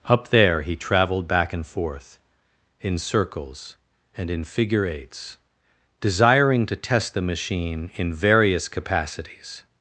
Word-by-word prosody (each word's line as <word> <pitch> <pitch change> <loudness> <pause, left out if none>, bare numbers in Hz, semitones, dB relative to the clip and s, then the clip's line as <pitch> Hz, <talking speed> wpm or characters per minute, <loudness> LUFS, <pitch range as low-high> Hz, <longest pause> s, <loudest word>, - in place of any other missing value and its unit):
Up 120 0 +2
there 95 -10 +5
he 85 +1 -5
traveled 95 0 0
back 90 +1 0
and 80 -3 -7
forth, 70 -2 -8 0.6
in 90 -3 -3
circles, 70 -4 -4 0.4
and 90 -2 -6
in 80 -2 -5
figure 105 +3 -1
eights, 75 -6 -11 0.6
desiring 120 +4 +4
to - - -5
test 120 -3 -2
the 95 - -2
machine 85 -1 -5
in 85 -2 -4
various 100 0 +3
capacities. - - -6
90 Hz, 130 wpm, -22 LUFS, 85-110 Hz, 0.6 s, there